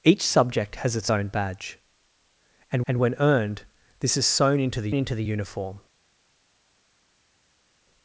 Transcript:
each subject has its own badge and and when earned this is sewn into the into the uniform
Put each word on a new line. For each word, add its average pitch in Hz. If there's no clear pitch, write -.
each 185
subject 120
has 117
its 113
own 101
badge 98
and 123
and 123
when 123
earned 117
this -
is 131
sewn 139
into 127
the 104
into 135
the 110
uniform 101